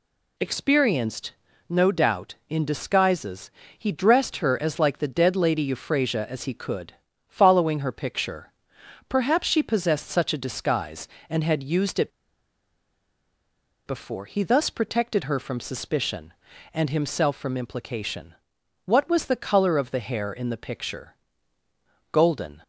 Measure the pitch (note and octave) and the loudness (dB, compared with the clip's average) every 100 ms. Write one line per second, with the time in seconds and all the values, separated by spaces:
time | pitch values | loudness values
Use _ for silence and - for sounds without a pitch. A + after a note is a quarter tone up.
0 | _ _ _ _ F3+ - - D4 C4 D3+ | _ _ _ _ -6 -2 2 4 4 2
1 | A2+ - - _ _ _ _ F3 F#3 E3+ | 0 -4 -14 _ _ _ _ 2 2 4
2 | C3 F#2 G2 - _ D#3+ C#3+ D3 - F#3+ | 2 2 -8 -18 _ -4 -2 -4 2 2
3 | F#3+ F#3 G2+ F#2 - - - - G#3+ D#3+ | 4 2 -4 -10 -14 -20 -20 -6 -6 2
4 | G3 B3 - - D3+ B2+ D#3 - D3+ - | 6 6 4 -2 0 0 -2 2 0 2
5 | C#3+ D3 F3 F#3 E3 D#3 C#3 B2+ - D3 | -4 4 2 4 0 0 -2 -4 -2 0
6 | C3 A2+ G#2+ C3 - A#2 - G2+ F2 _ | 0 -2 -4 -6 -8 -8 -6 -6 -6 _
7 | _ _ _ - F#3+ F#3 D#3+ D3+ C#3 - | _ _ _ 6 6 8 4 -2 -4 -4
8 | C3 - - D#2 - _ _ _ - - | -6 -6 -8 -8 -14 _ _ _ -20 -20
9 | _ C4 B3 E4 - D#4+ D4 G#3+ F3 D3+ | _ -2 2 0 0 -2 0 -2 0 -2
10 | - - D#3+ C#3+ B2+ - - A#2 D#2 D#2 | 0 -2 -2 -4 -6 -4 -2 -2 -2 -12
11 | - - - D#3+ D#3 D#3 C3+ F3 G3 - | -16 -18 -4 -2 0 -2 0 -2 0 0
12 | D3+ _ _ _ _ _ _ _ _ _ | -2 _ _ _ _ _ _ _ _ _
13 | _ _ _ _ _ _ _ _ - C3 | _ _ _ _ _ _ _ _ -10 -10
14 | - G2+ G2+ G3+ F#3+ B3+ - - G#3+ A#3 | -8 -10 -6 -4 2 0 0 -4 -2 -2
15 | A3+ G3+ C#3 C#3 - B2 - B2+ - D3 | -2 -4 -2 -4 -2 -6 -6 -10 -4 -4
16 | - F#2 D#2 _ _ - - D#3+ D3+ D#3 | -2 -8 -12 _ _ -20 -10 -4 -2 0
17 | C#3+ - D3+ C#3 C3+ B2+ A#2+ B2 - A#2 | -2 0 -2 0 -6 -4 -6 -10 -8 -8
18 | G2+ - D#2+ - _ _ _ _ - A#3+ | -6 -10 -14 -20 _ _ _ _ 0 0
19 | C#4+ E4+ - B3 - G3+ F#3+ D#3 B2+ B2+ | 2 -2 0 -6 2 4 4 0 0 -6
20 | G#2+ A#2 G#2 G#2+ B2 A2+ - A#2+ - D2 | -4 -4 -4 -4 -6 -6 -8 -8 -8 -10
21 | C#2+ _ _ _ _ _ _ _ _ _ | -14 _ _ _ _ _ _ _ _ _
22 | _ D#3 E3+ C3+ D#2+ D2 | _ 4 4 2 -8 -10